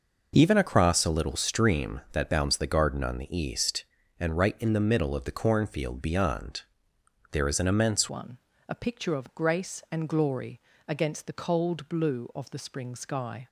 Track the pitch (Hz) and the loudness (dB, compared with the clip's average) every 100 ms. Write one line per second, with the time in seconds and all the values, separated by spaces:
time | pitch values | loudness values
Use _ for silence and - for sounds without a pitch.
0 | _ _ _ - 165 208 185 110 87 85 | _ _ _ 6 6 6 4 4 4 4
1 | 87 80 73 - - - 113 76 57 57 | 2 0 -2 -2 -4 2 2 2 -2 -8
2 | - - 69 80 71 - 73 82 76 69 | -4 -4 0 0 0 -2 0 2 2 0
3 | 62 64 69 90 69 57 - - - _ | -4 -4 -6 -4 -4 -2 -2 -4 -12 _
4 | _ _ 85 80 98 - 113 107 107 117 | _ _ -2 2 0 2 0 2 4 2
5 | 71 71 - - 110 110 104 - 64 64 | 2 -2 -4 -2 2 2 0 -4 -6 -4
6 | 78 90 90 57 - - - _ _ _ | -2 0 0 0 -8 -14 -16 _ _ _
7 | _ _ _ 78 71 - 92 104 110 104 | _ _ _ 0 0 2 2 4 2 2
8 | - - - 123 _ _ - - 247 - | -2 -4 -12 -18 _ _ -10 -6 -6 -4
9 | 180 143 123 - 160 170 190 - - 160 | -4 -4 -6 -2 0 0 -4 -12 -6 -4
10 | 156 156 151 127 117 123 _ _ - 147 | 0 2 2 0 -6 -12 _ _ -8 -2
11 | 151 151 - - - 170 175 165 - 170 | -2 -2 -12 -8 -2 0 0 -4 -4 -2
12 | 160 123 120 - 131 - - 143 123 123 | 0 -2 -6 -10 -10 -12 -10 -10 -10 -10
13 | - 139 120 110 123 | -6 -6 -6 -10 -12